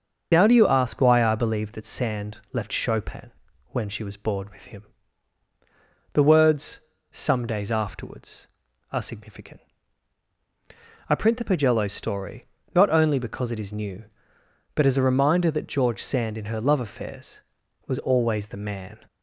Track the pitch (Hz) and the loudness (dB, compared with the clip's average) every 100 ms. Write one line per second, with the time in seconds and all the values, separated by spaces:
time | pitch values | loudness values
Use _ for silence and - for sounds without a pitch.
0 | _ _ _ 165 214 240 214 131 127 - | _ _ _ 4 6 6 6 4 0 2
1 | 127 123 113 110 117 107 107 110 - - | 4 6 4 2 0 0 -4 -6 -6 -2
2 | 117 107 104 - _ 113 104 - - 110 | -2 -4 -8 -10 _ -6 -4 -2 0 -2
3 | - - - _ _ _ _ 127 104 - | -2 -10 -16 _ _ _ _ -4 -4 -6
4 | 104 101 - 98 98 - - 98 - _ | -8 -4 -2 -2 -6 -14 -16 -18 -18 _
5 | _ _ _ _ _ _ _ _ _ _ | _ _ _ _ _ _ _ _ _ _
6 | _ - 143 156 156 147 - - _ _ | _ 2 6 6 6 2 -4 -8 _ _
7 | _ - - 127 117 107 101 113 104 - | _ -6 -2 0 -2 -4 -2 -2 -4 -8
8 | - - - - - _ _ _ _ 127 | -12 -14 -16 -18 -20 _ _ _ _ -6
9 | - 104 104 - - - _ _ _ _ | -4 -8 -14 -18 -18 -20 _ _ _ _
10 | _ _ _ _ _ _ _ - - - | _ _ _ _ _ _ _ -20 -20 -20
11 | - 151 220 226 226 170 135 113 104 - | -6 0 0 0 -2 2 2 2 0 -4
12 | - 101 95 104 _ _ _ 170 202 156 | -4 -4 -6 -12 _ _ _ 2 4 4
13 | 156 143 117 - 120 113 98 107 104 92 | 2 0 -2 -4 -4 -4 -6 -6 -6 -8
14 | - _ _ _ _ _ _ - 139 131 | -16 _ _ _ _ _ _ 2 2 4
15 | 131 131 143 175 175 147 104 - 123 113 | 2 2 2 2 2 -2 -4 0 0 0
16 | - 127 113 107 104 110 120 147 110 - | -2 -2 -2 -6 -6 -2 0 0 -2 -8
17 | 92 76 - - _ _ _ _ - 127 | -10 -10 -12 -14 _ _ _ _ -6 -4
18 | - 127 117 107 104 104 104 98 92 - | 0 0 2 -2 -4 -8 -6 -8 -10 -16
19 | _ _ | _ _